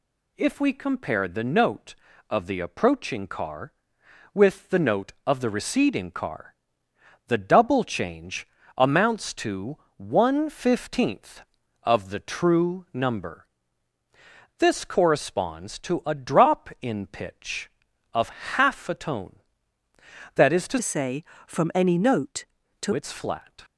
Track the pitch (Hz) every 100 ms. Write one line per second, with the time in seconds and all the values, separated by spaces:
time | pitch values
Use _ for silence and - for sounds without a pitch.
0 | _ _ _ - 277 - 285 269 277 269
1 | - 107 95 95 117 175 214 104 - -
2 | _ - _ 107 90 92 85 - 233 285
3 | - 113 98 - 87 113 117 _ _ _
4 | _ - - 190 196 - _ 185 143 101
5 | 98 _ - 135 123 104 - - 285 135
6 | 90 - 85 78 - _ _ _ _ _
7 | _ _ - 117 95 185 233 277 - -
8 | 90 82 87 - - _ - - 131 151
9 | 226 226 - - 117 95 104 147 _ _
10 | 101 151 247 277 302 - 247 247 - -
11 | 185 98 - - - _ _ _ - 117
12 | 95 98 - - 175 170 175 185 180 131
13 | 131 110 85 78 _ _ _ _ _ _
14 | _ _ - - _ _ 349 - - -
15 | 175 147 - - 87 80 95 - - 175
16 | - 147 127 151 269 302 - - 127 104
17 | 95 - 90 _ - - - _ _ _
18 | _ 117 113 - - - 285 - - 170
19 | - 120 85 _ _ _ _ _ _ _
20 | - - - - 139 175 - 254 - 160
21 | 131 135 - - - - 165 185 185 175
22 | 233 214 135 - - _ _ _ - 123
23 | - - 110 78 - - -